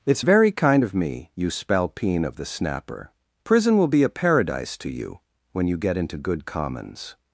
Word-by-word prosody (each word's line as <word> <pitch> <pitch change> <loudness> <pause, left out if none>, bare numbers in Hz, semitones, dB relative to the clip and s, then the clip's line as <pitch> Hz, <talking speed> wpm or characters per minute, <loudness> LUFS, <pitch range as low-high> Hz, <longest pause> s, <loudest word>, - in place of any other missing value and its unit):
"It's 140 - +2
very 210 +3 +6
kind 140 -6 +4
of 105 -6 -3
me, 75 -10 -4
you 90 0 -3
spalpeen 90 -1 -1
of 70 - -9
the - - -9
Snapper. - - -7 0.3
Prison 225 -1 +4
will 185 -4 +5
be 145 -1 +4
a 130 - +3
paradise 175 -2 0
to - - -8
you, 60 -2 -10 0.3
when 90 -1 -1
you 90 0 -1
get 90 +2 -2
into 85 -3 -4
good 70 - -5
commons. 70 -5 -8
95 Hz, 190 wpm, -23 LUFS, -, 0.3 s, very